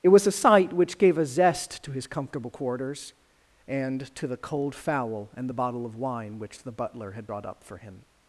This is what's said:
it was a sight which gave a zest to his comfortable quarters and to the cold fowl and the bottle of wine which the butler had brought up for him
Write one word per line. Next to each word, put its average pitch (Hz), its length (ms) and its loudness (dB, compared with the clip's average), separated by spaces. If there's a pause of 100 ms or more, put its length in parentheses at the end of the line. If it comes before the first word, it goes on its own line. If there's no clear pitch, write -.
it 180 60 8
was 196 160 10
a 208 60 4
sight 202 420 6
which 175 240 2
gave 180 220 6
a 160 80 2
zest 165 560 0
to 143 80 -12
his 131 160 -8
comfortable 127 420 -8
quarters 131 680 -8 (540)
and 131 480 -6
to 143 140 -8
the 123 80 -6
cold 143 380 -6
fowl 113 600 -4
and 127 140 -8
the 123 100 -6
bottle 123 280 -4
of 110 100 -12
wine 117 420 -8
which 107 220 -14
the 127 120 -14
butler 113 400 -10
had 107 160 -14
brought 104 200 -10
up 95 180 -14
for 98 140 -18
him 98 280 -20 (240)